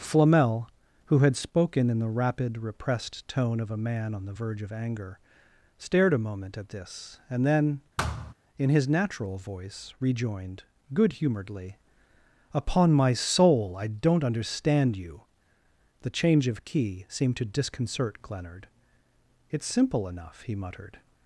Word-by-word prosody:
Flamel, 150 -8 +5 0.4
who 150 - +4
had 140 -3 +5
spoken 170 -8 +1
in 115 -1 0
the 115 0 -2
rapid 125 0 -2
repressed 115 +1 -5
tone 120 -4 -1
of 115 -1 -5
a 110 - -5
man 110 -1 -4
on 95 -1 -9
the 100 - -10
verge 110 0 -7
of 105 +1 -10
anger, 110 -4 -8 0.6
stared 185 -1 +3
a 140 - +4
moment 100 -2 -7
at 105 -1 -12
this 100 -5 -13
and 125 +1 0
then, 150 -1 +3 0.8
in 135 -1 +1
his 145 -2 +4
natural 145 - -1
voice, 95 0 -12
rejoined, 110 -7 -3 0.3
good 220 +3 +3
humoredly, 100 - -5 0.8
"Upon 180 -3 +4
my 135 -3 +5
soul, 120 - +4
I 100 +3 -6
don't 155 +10 +2
understand 125 - +1
you!" 85 -5 -13 0.8
The - - -5
change 155 -6 +3
of 105 -5 -4
key 105 - -3
seemed 125 -4 -1
to 125 - -3
disconcert 120 0 -4
Glennard. 95 -2 -13 0.8
"It's 155 -2 -4
simple 250 - +1
enough" 90 -3 -14
he 115 -4 -6
muttered. 95 -2 -12
115 Hz, 145 wpm, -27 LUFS, 100-140 Hz, 0.8 s, Flamel